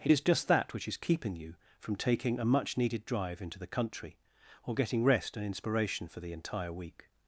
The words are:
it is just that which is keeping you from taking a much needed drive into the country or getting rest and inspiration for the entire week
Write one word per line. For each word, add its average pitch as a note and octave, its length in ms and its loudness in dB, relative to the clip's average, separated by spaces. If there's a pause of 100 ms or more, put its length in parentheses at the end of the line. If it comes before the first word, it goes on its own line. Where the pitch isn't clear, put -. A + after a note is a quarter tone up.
it D3 80 4
is D3+ 120 8
just - 260 4
that - 280 2
which - 140 -6
is A2 100 -6
keeping C#3 380 0
you D#2+ 200 -10 (240)
from G#2+ 160 -4
taking B2 440 0
a A#2 60 -2
much A#2+ 340 2
needed A#2 280 0
drive F#2 360 -4
into F2+ 180 -8
the F2+ 80 -8
country A2 520 -4 (460)
or A#2+ 100 -4
getting A#2 300 0
rest B2 320 2
and G#2 100 -4
inspiration G#2+ 640 -2
for - 120 -12
the E2+ 120 -8
entire E2+ 400 -6
week E2+ 360 -12 (200)